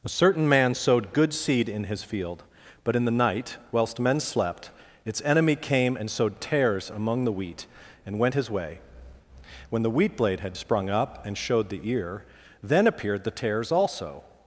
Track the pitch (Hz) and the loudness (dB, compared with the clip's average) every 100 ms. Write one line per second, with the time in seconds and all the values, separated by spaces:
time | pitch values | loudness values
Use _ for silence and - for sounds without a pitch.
0 | 151 - 180 170 151 139 127 123 - 123 | -6 4 4 4 4 6 4 2 4 4
1 | 104 147 156 151 - 127 110 107 95 104 | 4 2 2 2 0 2 0 -2 -4 -6
2 | - 107 87 87 - - - - - 120 | -6 -6 -4 -8 -16 -20 -20 -6 0 2
3 | 120 117 120 98 - - - 117 113 - | 2 2 2 0 -8 -16 -2 0 0 0
4 | 123 147 147 117 90 - - - - - | 0 0 0 -2 -2 -4 -16 -20 -20 -14
5 | - - 147 156 160 143 - 135 127 127 | -10 -4 2 2 2 0 0 0 2 -2
6 | 107 - 110 98 - 151 123 98 - 107 | -6 -2 -2 -2 -2 0 2 0 -6 -6
7 | 110 120 123 95 92 85 - - - - | -2 0 -2 -4 -8 -10 -16 -20 -20 -16
8 | 98 104 123 131 120 101 80 80 - - | -8 0 0 0 -2 -4 -6 -12 -18 -20
9 | - - _ - - - - 113 113 120 | -20 -20 _ -20 -20 -20 -6 -2 0 2
10 | 208 - 107 92 98 92 - 110 95 104 | 0 2 2 2 -6 -10 0 0 2 0
11 | 139 - 107 101 - 117 101 98 101 123 | 0 -4 -8 -8 0 0 0 -6 -4 -4
12 | 87 104 - - - - 101 156 220 - | -4 -10 -14 -20 -20 -16 2 4 4 2
13 | 104 101 101 - 110 107 117 170 196 - | -2 -2 -2 -2 -2 -2 0 2 2 -2
14 | 82 71 - - | -10 -12 -18 -20